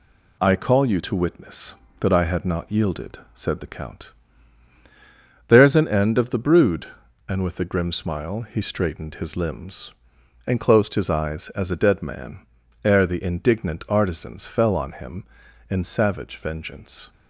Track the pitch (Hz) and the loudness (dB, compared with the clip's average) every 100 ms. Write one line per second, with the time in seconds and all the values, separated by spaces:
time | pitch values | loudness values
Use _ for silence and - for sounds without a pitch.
0 | _ _ _ _ 98 95 - 131 139 92 | _ _ _ _ 2 2 2 2 4 0
1 | - 95 85 - - - - - _ _ | -2 -2 -2 -4 -12 -10 -10 -12 _ _
2 | 98 90 82 87 92 82 - 107 104 - | 2 4 2 -2 -2 -4 -2 0 0 -2
3 | 53 - - - - 80 - - 60 - | -8 -14 -18 -6 -4 -4 -8 -12 -12 -12
4 | - _ _ _ _ _ _ _ _ _ | -20 _ _ _ _ _ _ _ _ _
5 | - - _ _ - 117 139 156 139 101 | -20 -20 _ _ 6 8 10 6 4 2
6 | 104 113 117 110 127 170 120 82 - - | 2 2 0 -2 4 4 4 0 -8 -20
7 | _ _ - 95 92 - 87 90 87 - | _ _ -6 -2 -2 -2 -2 0 -2 -4
8 | 85 76 78 107 113 113 - - 85 71 | -6 -6 -6 -8 -6 -6 -6 -2 -4 -2
9 | 78 - 82 - 82 58 90 - - _ | -10 -8 -8 -4 -4 -6 -12 -14 -16 _
10 | _ _ _ _ - 120 - 110 101 - | _ _ _ _ -4 -2 6 6 6 -2
11 | 92 78 78 80 - - 92 87 104 98 | 0 -2 -2 -6 -8 -6 -4 2 2 2
12 | 73 58 65 - _ _ _ _ 107 101 | -4 -10 -12 -16 _ _ _ _ 2 4
13 | 92 87 92 85 123 113 87 80 - 104 | 2 -2 -4 0 2 2 -2 -8 -2 0
14 | 98 82 - 78 - - 113 87 67 - | 0 -2 -10 -12 -6 0 0 0 -4 -10
15 | 64 85 - - - _ _ 95 87 - | -12 -12 -16 -20 -20 _ _ -4 -2 0
16 | 104 87 62 - 80 80 - - - - | 0 -2 -12 -10 -8 -8 -12 -16 -10 -10
17 | - _ | -10 _